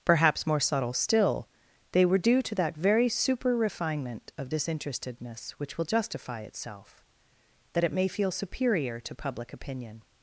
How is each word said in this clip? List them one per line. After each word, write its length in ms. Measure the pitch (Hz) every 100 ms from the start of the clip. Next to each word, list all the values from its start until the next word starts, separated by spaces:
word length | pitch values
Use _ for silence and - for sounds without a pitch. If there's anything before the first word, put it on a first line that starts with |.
Perhaps 420 | - 165 160 - -
more 120 | 151
subtle 340 | - 143 123
still, 540 | 123 - 220 175 120 - _ _ _ _
they 140 | 180
were 120 | 180 185
due 240 | 220 254
to 140 | -
that 200 | 190 160
very 340 | 151 185 220 240
super 460 | - - 254 254
refinement 760 | 240 220 - 160 151 127 117 - -
of 120 | 131
disinterestedness 1040 | 151 - 156 147 123 127 117 120 113 - -
which 200 | 143 -
will 80 |
justify 560 | 165 226 214 131 - 117
itself, 600 | 104 - 120 101 107 - _ _ _ _ _ _ _
that 100 | 170
it 80 | 170
may 160 | 180 190
feel 240 | - 196
superior 680 | - 185 - 254 196 131 117
to 160 | -
public 380 | 139 143 127 117
opinion. 500 | 131 - 131 117 110 _ _